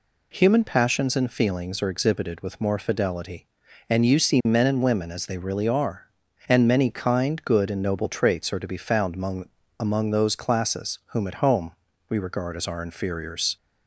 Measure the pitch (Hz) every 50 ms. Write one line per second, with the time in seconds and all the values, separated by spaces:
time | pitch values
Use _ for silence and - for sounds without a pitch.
0 | _ _ _ _ _ _ - - 180 190 214 233 214 - - 131 120 123 - -
1 | 139 127 - 135 127 123 - - 117 101 92 90 87 90 92 - 104 95 90 -
2 | - 113 101 - 95 90 85 - - 92 - _ 110 104 104 101 - - 107 107
3 | 101 95 87 87 85 95 90 - _ _ _ _ _ _ - - _ _ 117 117
4 | 117 120 135 160 - - - 127 - 113 113 117 123 135 139 127 123 127 117 98
5 | 85 82 85 87 - - 92 90 90 95 98 101 104 113 123 143 147 98 95 -
6 | - _ _ _ _ _ _ _ - - 123 127 120 117 123 131 135 120 - -
7 | - 123 123 127 127 143 156 160 _ - 117 104 98 98 101 98 95 98 98 90
8 | 101 95 - - - 113 92 82 - - - 92 - 95 95 87 - - 117 110
9 | 101 92 85 92 95 98 95 92 90 _ _ _ _ _ _ _ 117 104 104 107
10 | 110 107 107 107 110 107 - - - - 120 113 113 - - - - - - -
11 | _ _ - 120 101 95 - - - - 127 95 82 85 _ _ _ _ _ _
12 | _ _ 110 107 92 90 - 101 87 87 82 82 - - 85 85 85 85 - -
13 | - 92 85 82 80 82 82 82 - - - _ _ _ _ _ _